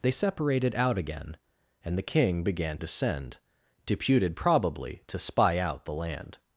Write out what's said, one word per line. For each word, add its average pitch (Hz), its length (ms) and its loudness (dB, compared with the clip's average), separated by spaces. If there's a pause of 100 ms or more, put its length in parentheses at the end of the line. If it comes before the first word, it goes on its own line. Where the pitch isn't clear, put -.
They 127 100 2
separated 135 640 0
out 123 220 2
again, 76 400 -6 (460)
and 87 140 0
the 92 60 -2
king 92 400 2
began 82 360 -2
descend, 71 640 -2 (480)
deputed 98 500 2
probably 92 720 0
to 98 100 -8
spy 90 400 2
out 85 280 -4
the 76 80 -6
land. 80 440 -6 (180)